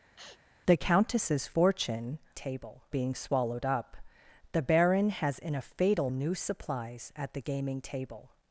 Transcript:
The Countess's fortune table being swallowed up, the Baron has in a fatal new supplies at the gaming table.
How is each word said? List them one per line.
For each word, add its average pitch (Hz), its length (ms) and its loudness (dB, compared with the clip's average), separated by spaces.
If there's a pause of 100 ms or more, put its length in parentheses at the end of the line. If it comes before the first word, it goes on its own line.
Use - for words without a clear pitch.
(640)
The 180 100 8
Countess's 180 680 2
fortune 143 720 0 (160)
table 127 540 -10
being 131 260 -2
swallowed 123 520 -2
up, 131 320 -2 (560)
the 165 80 2
Baron 180 480 4
has 147 280 -2
in 160 160 -4
a 139 60 -2
fatal 180 500 0
new 135 240 -2
supplies 123 800 -6
at 143 180 -6
the 135 80 -6
gaming 139 400 -4
table. 131 500 -10 (180)